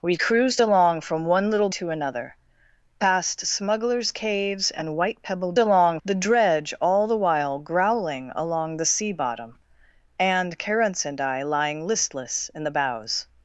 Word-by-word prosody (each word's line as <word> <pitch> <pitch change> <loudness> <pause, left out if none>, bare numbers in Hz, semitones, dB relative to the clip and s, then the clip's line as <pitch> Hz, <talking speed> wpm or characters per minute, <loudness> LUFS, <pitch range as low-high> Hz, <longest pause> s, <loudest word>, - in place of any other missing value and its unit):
We 175 0 +1
cruised 240 +5 +3
along 180 -8 +5
from 160 +1 -4
one 190 +5 +2
little 210 -1 +2
to 180 -2 -5
another, 140 -6 -6 0.6
past 185 -3 +1
smugglers' 225 +3 0
caves 200 -3 -1
and 160 -1 -7
white 220 +6 -1
pebble 185 -2 -5
along, 180 -8 +5
the 200 0 -1
dredge 195 -7 +2
all 195 +4 +3
the 230 0 +1
while 150 -8 0
growling 165 - -1
along 160 0 -3
the 165 - -3
sea 210 +5 +2
bottom, 115 - -6 0.6
and 185 -2 +1
"Carrots" 210 -4 0
and 145 -1 -8
I 135 -1 -2
lying 150 +2 -2
listless 140 - -2
in 155 - -10
the 150 - -3
bows. 120 -6 -2
175 Hz, 150 wpm, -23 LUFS, 150-205 Hz, 0.6 s, along